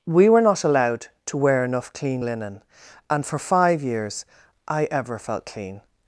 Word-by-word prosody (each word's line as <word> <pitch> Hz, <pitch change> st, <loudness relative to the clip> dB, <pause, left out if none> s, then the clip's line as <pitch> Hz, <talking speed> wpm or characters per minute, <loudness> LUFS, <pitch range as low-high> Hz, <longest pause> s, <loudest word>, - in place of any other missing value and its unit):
We 180 Hz, +5 st, +6 dB
were 230 Hz, +1 st, +8 dB
not 205 Hz, -4 st, +3 dB
allowed 125 Hz, -7 st, +1 dB, 0.2 s
to -, -, -4 dB
wear 135 Hz, -2 st, +3 dB
enough 125 Hz, 0 st, -4 dB
clean 135 Hz, -4 st, -4 dB
linen, 110 Hz, -4 st, -7 dB, 0.5 s
and 150 Hz, -2 st, -1 dB
for 150 Hz, -, -4 dB
five 175 Hz, -2 st, +2 dB
years 110 Hz, -4 st, -5 dB, 0.4 s
I 155 Hz, 0 st, -1 dB
ever 125 Hz, -7 st, -5 dB
felt -, -, -7 dB
clean. 100 Hz, -2 st, -12 dB
135 Hz, 170 wpm, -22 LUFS, 115-155 Hz, 0.5 s, were